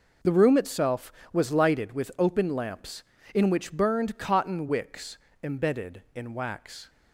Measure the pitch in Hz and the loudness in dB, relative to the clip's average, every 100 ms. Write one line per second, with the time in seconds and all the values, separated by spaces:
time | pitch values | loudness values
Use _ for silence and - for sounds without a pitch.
0 | _ _ 185 175 226 277 - - 139 127 | _ _ 2 6 6 6 2 -2 -2 -2
1 | - - - 170 131 151 160 143 104 131 | -8 -20 -4 -2 2 4 4 2 -4 -6
2 | 131 - 180 180 180 131 113 95 - - | -8 0 0 2 -2 -2 -6 -10 -14 -18
3 | _ _ - 196 202 175 - 156 208 226 | _ _ -4 2 2 2 -2 -2 0 0
4 | 226 - - 190 185 180 143 139 - - | -4 -6 0 2 2 -6 -2 -2 -4 -14
5 | - - _ _ 147 139 156 127 90 90 | -16 -18 _ _ -8 -2 -2 -2 -8 -14
6 | _ 120 120 117 127 104 - - - _ | _ -12 -10 -8 -6 -8 -12 -18 -20 _
7 | _ | _